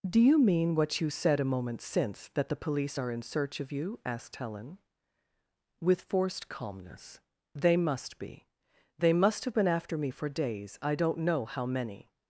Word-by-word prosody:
"Do 225 - +5
you 275 +7 +8
mean 170 -9 +5
what 155 -1 +2
you 160 - 0
said 150 0 +2
a - - +2
moment 125 -3 -2
since 140 - -3
that 140 -2 -1
the 150 - -2
police 145 -1 -3
are 125 -3 -2
in 120 0 -5
search 145 +4 -3
of 140 0 -7
you?" 170 +11 -4
asked 120 -1 -6
Helen, 120 - -9 1.0
with 180 +1 +3
forced 185 -1 -1
calmness. 95 -3 -11 0.3
"They 170 +4 +5
must 155 -7 -1
be. - - -12 0.5
They 165 0 +5
must 200 +8 +3
have 250 - -3
been 205 -4 +4
after 170 -1 0
me 145 -3 -2
for 150 +4 -5
days 115 -9 -4
I 150 0 0
don't 165 0 +1
know 160 -7 +1
how 125 +2 -5
many. 125 -5 -5
150 Hz, 185 wpm, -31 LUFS, 125-170 Hz, 1.0 s, you